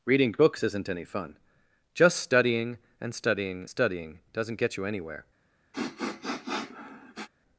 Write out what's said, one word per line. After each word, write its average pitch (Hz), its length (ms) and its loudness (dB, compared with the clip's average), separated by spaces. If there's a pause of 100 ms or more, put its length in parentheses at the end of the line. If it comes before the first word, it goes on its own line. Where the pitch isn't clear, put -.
Reading 131 280 4
books - 320 4
isn't 104 260 -2
any 87 160 -6
fun. 82 320 -6 (560)
Just 170 240 6
studying, 120 640 2 (200)
and 117 140 -6
studying, 95 540 -2
studying 87 520 -2 (140)
doesn't 113 240 -4
get 117 200 -2
you 95 80 -4
anywhere." 85 400 -6 (2250)